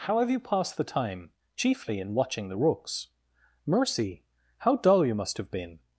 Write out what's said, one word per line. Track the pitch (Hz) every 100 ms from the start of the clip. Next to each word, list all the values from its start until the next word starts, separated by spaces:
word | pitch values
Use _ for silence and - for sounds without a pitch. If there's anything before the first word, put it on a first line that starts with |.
How | - 226
have | 240
you | 254
passed | - 196 180 -
the |
time?" | - 143 117 92 87 _ _ -
"Chiefly | 254 262 - 101
in | 95
watching | 110 131 - 95
the | 95
rooks." | 151 131 - - - _ _ _ _ _ -
"Mercy, | 202 262 - 101 87 _ _ _ _
how | - -
dull | 185 196 139
you |
must | 104 98 -
have | 98
been! | 95 87 82 _